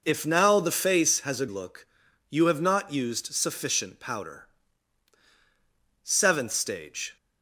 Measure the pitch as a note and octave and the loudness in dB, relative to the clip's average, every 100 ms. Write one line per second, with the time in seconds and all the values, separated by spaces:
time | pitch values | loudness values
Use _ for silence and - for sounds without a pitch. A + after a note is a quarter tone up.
0 | E3 D3 D3+ E3+ G3+ G#3 E3+ - F#3 F3+ | -2 -2 2 4 6 4 2 0 2 2
1 | D#3 - C#3 C3+ B2+ G2 F2+ - - _ | 2 0 -2 -4 -4 -6 -10 -16 -20 _
2 | _ _ _ D3 E3+ D3+ F3+ G3 F#3 C#3+ | _ _ _ 2 4 4 2 0 0 -4
3 | B2 A2+ - - E3 - C#3+ - F#2+ - | -2 -4 -6 -4 -4 -4 -2 -2 -4 -12
4 | - A2+ D#2+ C#2+ - _ _ _ _ _ | -10 -8 -8 -14 -20 _ _ _ _ _
5 | _ _ _ _ _ _ _ _ _ _ | _ _ _ _ _ _ _ _ _ _
6 | - - G3 D#3 A#2 - - F#2 D2+ - | -2 2 4 2 0 -4 -4 -6 -10 -10
7 | - - _ _ | -12 -14 _ _